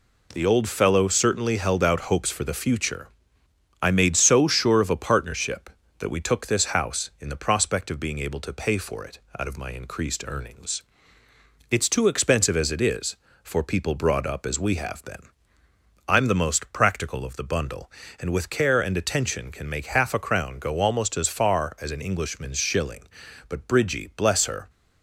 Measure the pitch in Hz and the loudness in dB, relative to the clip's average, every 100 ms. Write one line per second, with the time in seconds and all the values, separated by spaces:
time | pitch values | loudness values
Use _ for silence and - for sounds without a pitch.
0 | _ _ _ 85 87 117 110 - 98 95 | _ _ _ 0 4 4 2 4 6 6
1 | 95 - 117 - 117 110 95 92 85 85 | 4 4 2 2 -2 0 2 4 4 2
2 | - 92 - - 69 - 131 120 - - | 0 -2 0 -4 -6 -2 0 0 -2 -6
3 | - _ _ _ _ _ _ _ 90 92 | -14 _ _ _ _ _ _ _ 2 4
4 | 92 82 - 127 156 - 120 113 95 85 | 4 4 6 6 6 2 4 4 4 -2
5 | - 113 76 - - - - _ _ _ | 2 2 2 -6 -6 -6 -12 _ _ _
6 | 52 78 - 123 - 104 - 87 62 - | -6 -4 -2 -2 0 0 2 0 -2 -4
7 | - _ 73 73 - 104 - 98 - 76 | -8 _ -10 -6 0 2 2 0 -2 -4
8 | 78 73 71 71 - 71 - 104 - 55 | -4 -4 -6 -6 -8 -4 -2 -2 -2 -10
9 | - - _ - 67 65 65 62 62 - | -12 -16 _ -8 -8 -8 -10 -10 -10 -6
10 | 71 - 65 69 60 62 - - _ _ | -4 -4 -6 -8 -10 -14 -10 -10 _ _
11 | _ _ _ _ _ _ _ 120 - - | _ _ _ _ _ _ _ 0 2 4
12 | 214 - - 120 104 82 78 76 117 62 | 4 4 4 6 6 2 0 0 0 0
13 | - - _ _ - 85 - 98 82 71 | -6 -10 _ _ -4 -2 0 0 0 0
14 | 82 69 76 69 65 87 101 82 73 - | 2 2 -2 -6 -4 -2 -2 -2 -4 -10
15 | - - - _ _ _ _ _ _ _ | -14 -16 -20 _ _ _ _ _ _ _
16 | - 101 127 92 80 - - - 104 - | 0 2 4 2 2 0 -4 2 2 2
17 | 90 65 65 - 65 85 71 50 - - | -6 -6 -8 -10 -4 -2 -2 -8 -14 -20
18 | - - 87 90 - - 147 127 87 90 | -20 -8 -2 -2 -2 0 2 2 2 -2
19 | - 98 87 - 64 67 73 76 73 131 | -2 -2 -2 -4 -10 -10 -8 -8 -2 0
20 | 123 117 - 101 67 67 76 78 101 120 | 0 -2 0 -2 -2 -6 -4 0 2 0
21 | 107 - 80 - 110 90 76 - 76 73 | -2 -2 -4 0 2 2 -2 -6 -8 -6
22 | 90 90 78 - 73 67 - 98 71 - | -4 -4 -4 -6 -6 -4 0 0 -2 -8
23 | - - - - - 73 - 123 107 67 | -20 -20 -20 -20 -10 -10 2 2 2 -4
24 | 52 - 107 101 - 52 - _ _ _ | -10 0 2 2 -2 -4 -12 _ _ _